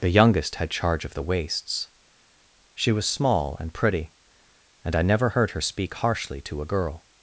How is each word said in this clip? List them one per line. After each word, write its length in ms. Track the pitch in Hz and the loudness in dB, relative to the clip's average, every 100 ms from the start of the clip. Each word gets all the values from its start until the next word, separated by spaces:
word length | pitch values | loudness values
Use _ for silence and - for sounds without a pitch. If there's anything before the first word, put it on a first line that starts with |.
The 80 | 92 | 4
youngest 460 | 98 113 90 76 | 6 8 6 -2
had 140 | - 82 | -6 -6
charge 360 | - 87 80 | -2 0 -2
of 80 | - | -4
the 80 | 71 | -8
waists. 640 | 76 92 80 - - - - _ _ _ _ _ _ _ _ | -2 -2 -2 -8 -6 -8 -8 _ _ _ _ _ _ _ _
She 160 | - - | -2 0
was 140 | 107 | 0
small 520 | - - 135 98 71 - | -2 0 2 2 0 -6
and 140 | 82 | -8
pretty 380 | - 110 90 82 _ _ _ _ _ _ _ | 0 0 0 -6 _ _ _ _ _ _ _
and 120 | 87 | -2
I 60 | 82 | 2
never 280 | 90 107 123 | 4 4 2
heard 240 | 123 107 | 2 0
her 100 | - | -2
speak 340 | - - 92 | -6 -4 -6
harshly 460 | - 117 113 - 69 | -2 -2 -2 -6 -10
to 180 | - 73 | -8 -8
a 40 | |
girl. 400 | 78 98 85 80 _ _ | -2 -2 -2 -6 _ _